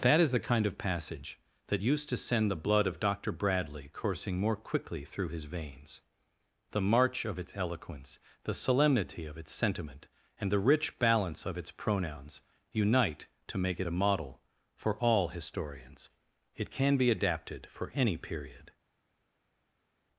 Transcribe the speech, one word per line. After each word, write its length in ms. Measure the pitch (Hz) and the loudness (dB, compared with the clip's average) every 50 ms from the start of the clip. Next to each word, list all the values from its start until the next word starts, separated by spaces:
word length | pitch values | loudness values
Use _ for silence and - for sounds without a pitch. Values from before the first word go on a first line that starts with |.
That 180 | - 123 143 165 | 6 6 6 6
is 120 | 170 131 | 4 4
the 80 | 123 117 | 2 0
kind 260 | - - 120 113 104 | 2 4 2 4 4
of 140 | 104 - - | 2 0 -2
passage 600 | - 98 90 85 - - 82 71 69 - - _ _ _ _ _ _ | -2 -2 -2 -2 -4 -6 -10 -10 -10 -14 -16 _ _ _ _ _ _
that 160 | - 104 95 | -4 -2 0
used 280 | 98 117 147 147 - - | 2 2 2 0 0 -2
to 60 | 123 | -2
send 360 | 110 - - 123 113 110 101 | -4 0 0 2 2 2 2
the 100 | 95 80 | 0 0
blood 240 | 82 101 104 107 101 | 2 4 4 4 4
of 140 | 92 87 - | 2 0 0
Doctor 320 | - 101 101 - - 110 | -2 -2 -2 -2 -4 -6
Bradley 580 | 90 80 101 98 95 92 90 76 73 73 67 71 | -4 0 0 2 2 0 -2 -4 -8 -12 -12 -12
coursing 460 | _ - - 104 92 - - 98 90 90 | _ -4 -4 -4 -2 -2 -4 -2 -2 0
more 160 | 98 110 110 | 0 0 0
quickly 500 | - - - - - - - 90 78 71 | -2 -4 -4 -4 -4 -2 -4 -8 -8 -8
through 260 | - - - 92 80 | -8 -6 -4 -4 -4
his 140 | 78 82 78 | -4 -6 -6
veins. 580 | 73 85 87 78 73 67 67 67 - - - _ _ _ _ _ _ _ _ _ _ _ _ _ _ | -6 -6 -6 -6 -8 -12 -14 -16 -16 -16 -16 _ _ _ _ _ _ _ _ _ _ _ _ _ _
The 100 | - 107 | -2 0
march 440 | 95 98 110 123 127 127 - - - | 2 4 4 4 4 4 2 -4 -4
of 120 | 113 90 | -4 -4
its 200 | 87 87 - - | -4 -6 -6 -4
eloquence, 640 | 98 92 87 87 82 - - 80 67 69 - - - _ - - _ _ | -2 -2 -2 -2 -6 -6 -10 -10 -10 -10 -14 -14 -16 _ -20 -20 _ _
the 100 | - 104 | -4 -2
solemnity 720 | - - - 123 131 147 151 139 113 87 - - - 80 | 0 2 2 4 4 4 4 4 4 2 0 -6 -8 -8
of 100 | 78 76 | -8 -8
its 140 | 80 78 - | -8 -8 -8
sentiment, 560 | - - - 107 85 - 82 73 67 69 - _ _ _ _ _ _ _ | -2 0 0 0 0 -2 -6 -8 -10 -14 -18 _ _ _ _ _ _ _
and 120 | 104 95 | 0 2
the 80 | 101 101 | 2 4
rich 400 | 95 123 151 147 - - - _ | 6 4 4 4 2 -6 -2 _
balance 440 | 123 113 117 110 98 87 78 - - | 4 4 4 4 2 0 -4 -4 -6
of 140 | 98 87 87 | -4 -4 -4
its 140 | 82 - | -8 -8
pronouns 680 | - - - 110 104 98 90 78 73 71 71 73 - - _ _ _ _ _ _ | -12 -4 0 0 2 2 0 -2 -4 -8 -12 -14 -14 -16 _ _ _ _ _ _
unite 560 | - 107 104 104 117 131 113 85 76 - - _ _ _ _ - | -2 0 2 4 4 4 2 0 -2 -8 -14 _ _ _ _ -6
to 100 | - 101 | -4 -2
make 220 | 92 92 90 - | 0 0 0 -2
it 80 | 92 | -2
a 100 | 85 85 | -2 0
model 460 | 92 98 101 101 85 76 67 69 _ _ _ _ _ _ _ _ | 2 2 2 2 0 -2 -8 -10 _ _ _ _ _ _ _ _
for 240 | _ - 110 104 - | _ -2 -2 -2 2
all 300 | 120 120 113 104 90 80 | 2 2 4 4 2 0
historians: 800 | 80 87 - - - 95 80 73 71 67 64 - - - - - _ _ _ _ _ _ _ _ _ | -4 -6 -8 -6 -6 -6 -6 -6 -8 -12 -16 -18 -18 -18 -18 -20 _ _ _ _ _ _ _ _ _
it 140 | - 104 - | -8 -8 -6
can 300 | - - 135 139 143 127 | -2 0 2 4 4 4
be 120 | 127 120 | 4 4
adapted 560 | 110 87 101 90 82 78 - - 76 67 - - | 4 4 2 2 2 0 -4 -8 -10 -10 -10 -14
for 200 | - - - - - | -8 -8 -8 -4 0
any 240 | 139 131 110 82 - | 2 2 2 2 -2
period. 540 | - - 87 76 71 65 - - - - _ _ _ _ _ _ _ _ _ _ _ _ _ _ _ _ _ _ _ _ _ _ _ _ _ _ _ _ _ | -4 -6 -6 -6 -6 -8 -14 -16 -20 -20 _ _ _ _ _ _ _ _ _ _ _ _ _ _ _ _ _ _ _ _ _ _ _ _ _ _ _ _ _